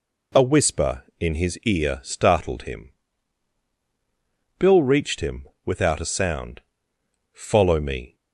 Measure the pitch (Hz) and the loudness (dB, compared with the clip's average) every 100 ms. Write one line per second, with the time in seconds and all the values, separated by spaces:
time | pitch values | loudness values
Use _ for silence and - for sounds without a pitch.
0 | _ _ _ 139 127 151 - - 69 65 | _ _ _ 2 4 4 2 0 -4 -4
1 | _ _ 85 78 90 - 117 90 73 64 | _ _ -4 -2 -4 -2 -2 0 -2 -4
2 | - - 104 82 - 62 - 55 - _ | -10 0 2 2 -2 -10 -10 -14 -16 _
3 | _ _ _ _ _ _ _ _ _ _ | _ _ _ _ _ _ _ _ _ _
4 | _ _ _ _ _ _ 185 190 127 143 | _ _ _ _ _ _ 4 4 4 0
5 | 143 - 76 64 - _ - 92 90 78 | 0 -6 -6 -8 -16 _ -8 -2 -2 -2
6 | 82 - 92 73 60 - _ _ _ _ | -6 -4 -2 -4 -10 -16 _ _ _ _
7 | _ _ _ _ - 110 92 80 71 65 | _ _ _ _ 0 2 4 2 -2 -8
8 | 60 _ _ | -10 _ _